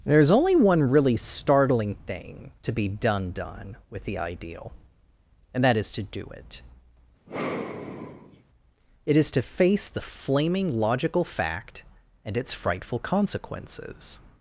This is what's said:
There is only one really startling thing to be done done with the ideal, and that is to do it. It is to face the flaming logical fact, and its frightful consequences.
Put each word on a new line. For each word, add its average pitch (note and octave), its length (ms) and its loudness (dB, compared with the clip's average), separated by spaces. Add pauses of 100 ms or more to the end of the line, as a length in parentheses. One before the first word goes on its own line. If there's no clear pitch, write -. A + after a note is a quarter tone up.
There D3 140 6
is D3+ 120 6
only E4+ 240 6
one F#3+ 260 6
really C3+ 340 4
startling B2+ 800 2 (120)
thing F#2+ 440 -12 (120)
to - 80 -4
be A#2 160 -2
done G2+ 440 0
done F#2 460 -10 (140)
with A2+ 140 -12
the G2+ 120 -6
ideal, E2+ 560 -10 (800)
and B2+ 100 0
that B2 140 4
is G#2 140 -2
to - 120 -6
do G2 300 -12
it. - 300 -16 (2500)
It D3+ 120 4
is D3+ 140 6
to B2 120 0
face - 480 2
the - 100 -8
flaming D#3 760 -2
logical C3+ 460 0
fact, - 600 -6 (400)
and G#2+ 120 -6
its B2+ 160 -2
frightful F#2+ 460 -4
consequences. - 1200 -4 (200)